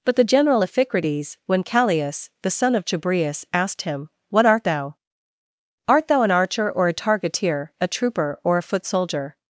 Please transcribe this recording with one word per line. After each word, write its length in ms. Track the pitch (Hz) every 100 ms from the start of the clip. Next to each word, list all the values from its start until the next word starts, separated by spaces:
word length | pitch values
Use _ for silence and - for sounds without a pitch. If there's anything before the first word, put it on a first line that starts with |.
But 120 | -
the 80 | 254
general 400 | 233 262 294 247
Iphicrates, 760 | 185 - 262 190 160 147 147 - -
when 180 | 185
Callias, 640 | 180 240 240 160 143 - - _
the 80 | 185
son 240 | - 247
of 100 | 233
Chabrias, 600 | - 170 180 180 151 147 -
asked 300 | 175 190 -
him, 260 | 180 139 151 _ _
What 160 | 208 233
art 200 | 220
thou? 320 | 190 151 143 - _ _ _ _ _ _ _ _ -
Art 200 | 285 311
thou 140 | 285
an 100 | 220
archer 380 | 180 214 - 214
or 180 | - 175
a 60 |
targeteer, 760 | 165 220 214 170 - 180 147 147 _
a 80 | -
trooper 500 | - 247 233 147 -
or 140 | 175 175
a 40 |
foot 220 | - 190
soldier 520 | - 190 180 151 139 _